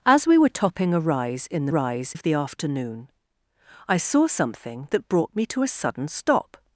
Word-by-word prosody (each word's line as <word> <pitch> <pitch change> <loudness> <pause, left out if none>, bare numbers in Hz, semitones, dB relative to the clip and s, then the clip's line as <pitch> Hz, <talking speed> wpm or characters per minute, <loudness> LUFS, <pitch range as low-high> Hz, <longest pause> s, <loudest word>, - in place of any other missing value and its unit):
As 275 +4 +7
we 330 0 +7
were 310 -4 +7
topping 185 -5 0
a - - +3
rise 130 -5 -2
in 155 -5 -3
the - - -1
rise 130 -4 -2
of 165 - -13
the 165 -3 +1
afternoon, 135 -4 -5 0.8
I 190 - +3
saw 290 - +3
something 120 - -4
that 210 - -1
brought 175 +1 0
me 220 +1 -1
to 260 +3 -2
a - - +1
sudden 140 - -4
stop. 295 - 0
165 Hz, 195 wpm, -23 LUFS, 130-215 Hz, 0.8 s, As